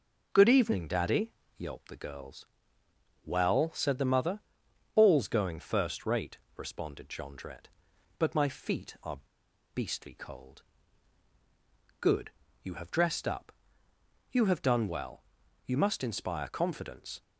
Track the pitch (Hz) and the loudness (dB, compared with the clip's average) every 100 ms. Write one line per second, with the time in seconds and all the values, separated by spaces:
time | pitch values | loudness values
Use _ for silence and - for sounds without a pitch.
0 | _ _ _ - 202 269 226 95 82 90 | _ _ _ 8 8 8 4 -2 0 0
1 | 87 135 226 _ _ _ 82 65 - 73 | 2 0 -2 _ _ _ -8 -8 -12 -10
2 | 76 71 67 - - _ _ _ _ _ | -8 -8 -12 -14 -20 _ _ _ _ _
3 | _ _ - 90 90 113 160 - - 131 | _ _ -4 2 2 2 0 -2 -4 0
4 | 131 131 143 208 _ _ _ _ _ - | 2 2 0 -6 _ _ _ _ _ 6
5 | 214 151 110 110 92 80 - 107 87 - | 6 6 2 0 0 -4 -2 0 0 -4
6 | - 117 76 - _ - - - 78 71 | -2 -2 -4 -14 _ -12 -12 -8 -8 -8
7 | 67 - 71 67 78 65 - _ _ _ | -12 -10 -10 -10 -12 -14 -18 _ _ _
8 | _ _ 156 156 143 - - 160 - - | _ _ -2 0 -2 -2 -4 -4 -6 -12
9 | - 71 _ _ _ _ _ - 113 - | -10 -10 _ _ _ _ _ -6 -6 -8
10 | - 64 - 65 65 67 _ _ _ _ | -10 -16 -14 -14 -14 -20 _ _ _ _
11 | _ _ _ _ _ _ _ _ _ _ | _ _ _ _ _ _ _ _ _ _
12 | 180 87 - _ _ _ 95 90 87 - | 2 2 -2 _ _ _ -10 -8 -4 0
13 | 170 - 120 76 - _ _ _ _ _ | 0 -2 -4 -6 -10 _ _ _ _ _
14 | _ _ _ 247 202 180 131 120 104 80 | _ _ _ 0 2 2 2 2 0 -4
15 | 67 60 _ _ _ _ - 127 202 - | -6 -12 _ _ _ _ -4 0 0 0
16 | 120 101 92 82 71 - 180 - 80 64 | -4 -4 -4 -4 -6 -2 -2 -2 -10 -12
17 | - - _ | -16 -16 _